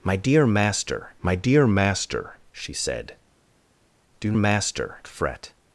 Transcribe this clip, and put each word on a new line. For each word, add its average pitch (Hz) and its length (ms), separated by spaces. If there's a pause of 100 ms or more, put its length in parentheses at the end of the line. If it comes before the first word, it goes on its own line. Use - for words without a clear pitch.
"My 95 120
dear 135 320
master 104 760
my 87 120
dear 127 340
master," 98 680 (140)
she - 220
said, - 420 (1040)
"do 107 180
master 104 720
fret. - 460 (240)